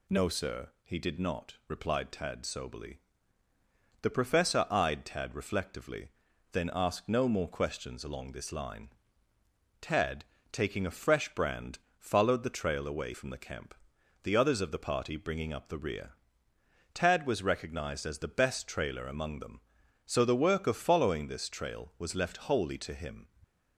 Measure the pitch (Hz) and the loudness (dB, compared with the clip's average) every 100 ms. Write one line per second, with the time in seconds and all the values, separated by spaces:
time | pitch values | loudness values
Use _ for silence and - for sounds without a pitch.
0 | _ 95 90 - 73 60 65 _ _ 87 | _ 2 2 2 -2 -4 -10 _ _ -4
1 | 87 78 92 69 - - _ 78 80 73 | -2 -2 -2 -2 -8 -20 _ -6 0 0
2 | 65 - 73 60 64 - 64 58 57 - | -2 -6 -8 -6 -8 -8 -8 -10 -14 -16
3 | _ _ _ _ _ _ _ _ _ _ | _ _ _ _ _ _ _ _ _ _
4 | - - 123 165 180 127 - 101 82 71 | 0 0 4 4 4 2 4 4 4 2
5 | - 76 67 67 - 98 90 71 62 57 | -6 -6 -6 -6 -2 -2 -2 -12 -10 -10
6 | - _ _ _ _ 92 85 90 90 - | -10 _ _ _ _ -2 0 0 0 0
7 | - 117 131 104 85 - 87 - - 62 | 0 2 4 2 0 0 0 0 -10 -10
8 | 73 69 65 65 - 78 65 53 55 _ | -8 -8 -8 -10 -8 -6 -6 -10 -16 _
9 | _ _ _ _ _ _ _ _ - 156 | _ _ _ _ _ _ _ _ 0 2
10 | 71 69 - _ _ - 101 104 92 - | 2 -2 -14 _ _ 0 0 2 -2 0
11 | - 151 - - 78 60 62 - _ _ | 4 4 2 0 0 0 -8 -14 _ _
12 | - 104 110 123 120 - 82 71 73 73 | 4 6 6 4 0 -2 0 0 -2 -4
13 | 64 60 69 64 - 62 - - - _ | -4 -6 -10 -10 -10 -12 -12 -20 -20 _
14 | _ _ 98 107 139 117 87 80 - 69 | _ _ 2 4 6 4 -2 -4 -2 -4
15 | 64 78 82 80 80 71 - 80 73 53 | -2 -6 -4 -4 -4 -6 -6 -6 -4 -6
16 | 50 _ _ _ _ _ _ _ _ - | -10 _ _ _ _ _ _ _ _ 2
17 | 175 175 139 101 95 87 85 80 73 71 | 4 4 2 2 2 2 0 -4 -4 -4
18 | 80 73 78 - 131 - - - 76 64 | -6 -6 -4 2 2 2 -6 -2 -2 -2
19 | 64 71 78 73 53 58 _ _ _ _ | -6 -6 -6 -6 -10 -14 _ _ _ _
20 | - - 120 123 165 196 139 110 - 170 | -2 4 4 6 4 4 2 0 4 6
21 | 117 80 71 64 - - 69 57 60 _ | 6 2 -2 -6 -8 -6 -6 -8 -14 _
22 | 82 92 87 - - 135 78 69 - 71 | -6 -2 -2 -4 0 2 2 -4 -8 -8
23 | 78 55 - _ - _ _ | -10 -12 -20 _ -20 _ _